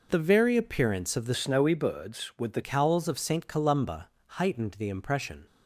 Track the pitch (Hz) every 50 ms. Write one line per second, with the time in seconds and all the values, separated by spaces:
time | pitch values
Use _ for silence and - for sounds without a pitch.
0 | _ _ - 170 156 165 202 214 233 240 240 233 226 - - - 135 110 101 92
1 | 90 - - 127 113 120 123 - - 139 131 135 143 156 170 151 147 104 76 71
2 | 78 107 113 - - - _ - 120 110 - 131 - - 131 139 143 156 170 175
3 | 156 165 139 - - - 160 165 - - - 156 151 151 143 143 123 - 82 78
4 | - _ _ _ _ _ - - 175 196 - 117 113 104 - 101 107 101 98 95
5 | - - 139 139 - - 80 73 76 _ _ _ _